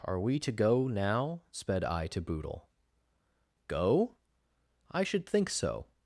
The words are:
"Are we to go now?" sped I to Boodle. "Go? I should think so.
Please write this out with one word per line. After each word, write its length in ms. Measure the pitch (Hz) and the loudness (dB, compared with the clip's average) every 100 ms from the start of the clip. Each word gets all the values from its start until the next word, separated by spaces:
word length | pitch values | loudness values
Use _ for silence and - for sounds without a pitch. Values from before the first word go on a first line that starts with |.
"Are 160 | - 92 | -4 -2
we 200 | 107 135 | 0 0
to 120 | - | -2
go 360 | 113 107 123 131 | 2 4 4 2
now?" 540 | 107 98 113 143 170 _ | 0 2 0 -2 -6 _
sped 320 | - - 95 | -10 -2 -2
I 240 | 71 85 85 | 0 -2 -2
to 140 | 95 | -6
Boodle. 460 | 82 80 73 - - _ _ _ _ _ _ _ _ _ - | -4 -4 -4 -10 -14 _ _ _ _ _ _ _ _ _ -6
"Go? 500 | 73 92 151 247 _ _ _ _ _ _ _ _ | 0 4 4 2 _ _ _ _ _ _ _ _
I 120 | 170 | -2
should 240 | 190 202 - | 0 -2 0
think 220 | 208 190 | 0 0
so. 360 | - 78 55 - _ | 0 -2 -4 -10 _